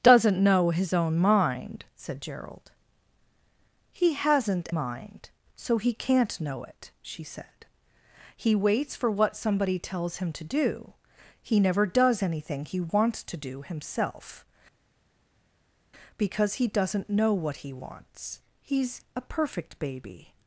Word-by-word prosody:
"Doesn't 225 -6 +9
know 185 -3 +5
his 180 +1 0
own 165 -2 +2
mind," 205 +4 +2
said - - -9
Gerald. - - -11 1.2
"He 350 -2 +3
hasn't 270 - +2
mind, 155 +5 -6 0.2
so 235 -5 0
he 240 +2 0
can't 255 -2 +2
know 145 -5 -5
it," - - -17
she - - -10
said. - - -14 0.7
"He 225 -3 +2
waits 210 +7 +1
for 240 - 0
what 215 0 +2
somebody 200 -4 0
tells 175 -1 -5
him 180 -2 -3
to 155 - -9
do. 285 - -2 0.5
He 220 -3 +2
never 200 +2 +4
does 250 +2 +4
anything 155 -5 -3
he 185 +3 -4
wants 210 +7 +1
to 175 - -8
do 135 -2 -9
himself, 155 -1 -6 1.7
because 210 -1 0
he 250 - +1
doesn't 205 -1 -1
know 215 +1 +3
what 155 -7 -2
he 140 - -10
wants. 130 0 -11 0.2
He's 270 -3 -2
a 250 - -4
perfect 280 - -4
baby." 130 - -9
200 Hz, 135 wpm, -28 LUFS, 165-225 Hz, 1.7 s, Doesn't